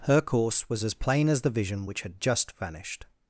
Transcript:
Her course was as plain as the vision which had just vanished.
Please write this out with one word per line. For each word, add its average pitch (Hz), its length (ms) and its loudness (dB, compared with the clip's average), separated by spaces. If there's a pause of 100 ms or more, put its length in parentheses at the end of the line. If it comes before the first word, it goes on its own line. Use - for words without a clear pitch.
Her 139 140 6
course 117 520 0
was 110 160 -2
as 110 100 -2
plain 147 340 2
as 143 120 2
the 139 100 2
vision 98 380 -2
which 98 160 -8
had 95 180 -14
just - 320 0
vanished. - 540 -12 (240)